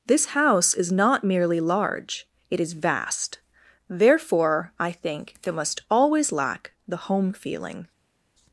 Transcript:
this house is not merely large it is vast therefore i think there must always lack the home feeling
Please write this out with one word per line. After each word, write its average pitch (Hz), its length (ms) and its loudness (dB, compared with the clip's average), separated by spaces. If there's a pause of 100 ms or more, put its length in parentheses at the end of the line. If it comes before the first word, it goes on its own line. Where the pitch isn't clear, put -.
this 285 220 2
house 269 460 2
is 180 200 -2
not 214 320 2
merely 175 360 2
large - 680 -2 (220)
it 180 100 -2
is 165 120 -2
vast - 680 -4 (500)
therefore 170 880 2
i 175 140 -2
think - 500 -8
there 180 100 -4
must 160 380 -6
always 294 420 4
lack 139 400 -4 (160)
the 175 80 -4
home 196 360 -2
feeling - 540 -10 (680)